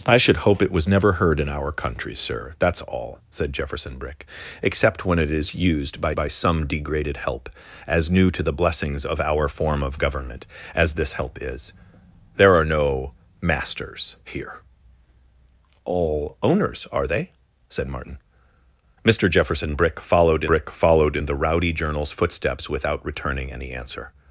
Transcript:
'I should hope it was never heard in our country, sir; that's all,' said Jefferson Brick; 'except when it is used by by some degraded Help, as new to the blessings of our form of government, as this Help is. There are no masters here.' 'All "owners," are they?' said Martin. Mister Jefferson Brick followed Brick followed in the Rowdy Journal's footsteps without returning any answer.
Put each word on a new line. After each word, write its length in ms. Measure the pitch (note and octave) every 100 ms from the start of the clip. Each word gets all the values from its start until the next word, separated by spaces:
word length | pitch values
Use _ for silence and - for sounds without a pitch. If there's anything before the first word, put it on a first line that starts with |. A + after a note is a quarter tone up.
| -
'I 100 | B2
should 200 | - F2
hope 260 | G#2+ F#2+
it 80 | G2
was 160 | F2+ D#2
never 260 | G2 G#2
heard 260 | E2 F2+ D2+
in 100 | C#2+
our 220 | C#2+ C#2+
country, 440 | C#2+ B1+ A#1+ -
sir; 380 | - - A1+ B1 -
that's 240 | F2+ -
all,' 380 | - B1+ A#1 - _
said 240 | - D2+
Jefferson 440 | C#2 C2+ - - B1+
Brick; 280 | B1+ - - - - -
'except 420 | - - A2+ -
when 140 | F#2 E2+
it 100 | D2+
is 240 | D#2 -
used 480 | - F2+ D#2 C#2 -
by 140 | D#2 D#2
by 140 | D2+
some 380 | - F#2 E2 C#2+
degraded 500 | D2+ D2 D#2 C#2+ C#2+
Help, 320 | - B1+ - - - -
as 240 | - E2 D#2
new 220 | F#2 F#2
to 100 | E2+
the 120 | D2+
blessings 520 | C#2+ E2+ D#2+ D2 C#2+
of 140 | - D#2
our 300 | D2+ D2+ D2+
form 340 | - D#2 D2
of 160 | C2+ C2+
government, 480 | C#2+ C#2 B1 A#1+ - - -
as 200 | - E2
this 200 | D#2+ D2+
Help 260 | - C#2 -
is. 320 | C2 B1+ - - - - - - - -
There 180 | G2
are 100 | F2
no 460 | D#2 D#2 D2 C2+ C2+ - _ _
masters 760 | F2 D2 - - - - - -
here.' 360 | - - - - _ _ - _ _ _ _ _ _ _ _ _
'All 540 | - F2+ E2 D2+ D2 -
"owners," 460 | A2+ G3 D#3+ - -
are 160 | C#2 D2
they?' 240 | G2+ F3+ _ _ _ _
said 220 | - C2
Martin. 300 | B1+ - D2 _ _ _ _ _ _ _ _
Mister 240 | A2+ - F#2+
Jefferson 480 | E2+ D#2 D#2+ D#2
Brick 240 | C#2+ E2 -
followed 460 | - F2 E2+ D#2+
Brick 260 | D#2 D#2+ -
followed 480 | - E2+ D#2+ D2+ C#2+
in 80 |
the 100 | D2+
Rowdy 380 | C#2+ D#2+ E2 F2
Journal's 400 | D#2+ D#2 D2 D2+
footsteps 560 | - E2+ - D2 B1 -
without 360 | C#2 D2 D2+
returning 460 | - C#2+ D2 C2+ C2
any 220 | A#1+ C2
answer. 400 | B1+ B1 - - _ _